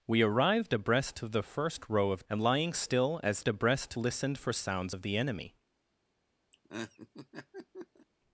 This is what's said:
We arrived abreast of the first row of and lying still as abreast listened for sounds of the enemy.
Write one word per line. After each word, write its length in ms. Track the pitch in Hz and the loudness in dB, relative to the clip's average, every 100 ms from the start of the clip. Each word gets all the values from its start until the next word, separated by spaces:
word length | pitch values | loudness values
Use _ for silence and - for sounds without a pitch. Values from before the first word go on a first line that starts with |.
| - | 2
We 140 | 113 | 4
arrived 520 | 107 110 160 220 214 | 6 6 4 2 0
abreast 480 | 117 104 123 135 - | -2 2 2 2 -8
of 100 | 117 | -2
the 120 | 110 | -2
first 460 | - - 160 - - | -2 -4 -4 -6 0
row 220 | 107 101 | 2 2
of 140 | 95 - | 0 -4
and 120 | 107 | 0
lying 320 | 113 135 170 | 2 2 0
still 480 | 160 - 127 131 165 | -4 0 2 2 0
as 220 | 104 107 - | -2 0 -2
abreast 480 | 107 117 135 - 123 | 0 2 0 -2 -4
listened 420 | 120 - 139 139 | -4 -2 -4 -4
for 140 | - | -4
sounds 420 | 113 - 92 92 | -4 -4 -4 -4
of 100 | 92 | -6
the 140 | 101 101 | -2 -2
enemy. 380 | 135 95 - _ _ _ _ _ _ _ _ _ _ _ _ 110 113 - - - - - - 392 - 370 - _ _ _ _ | -2 -4 -10 _ _ _ _ _ _ _ _ _ _ _ _ -8 -8 -10 -20 -20 -18 -18 -16 -18 -16 -18 -18 _ _ _ _